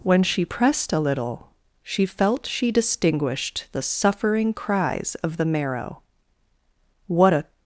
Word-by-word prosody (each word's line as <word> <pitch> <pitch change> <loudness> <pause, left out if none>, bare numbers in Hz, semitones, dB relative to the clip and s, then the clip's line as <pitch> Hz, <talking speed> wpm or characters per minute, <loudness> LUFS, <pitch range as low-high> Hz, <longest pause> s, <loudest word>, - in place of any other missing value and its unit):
When 185 0 +5
she 180 -1 +1
pressed 250 - +1
a 155 - +2
little 130 -5 -3 0.3
she 195 - 0
felt 200 +7 0
she 245 -2 -1
distinguished 160 - 0
the 135 - -4
suffering 215 +6 +1
cries 195 -2 -2
of 165 -1 -4
the 160 - +1
marrow. 140 -6 -3 1.0
What 180 0 +5
a 150 0 0
185 Hz, 135 wpm, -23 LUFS, 150-210 Hz, 1.0 s, When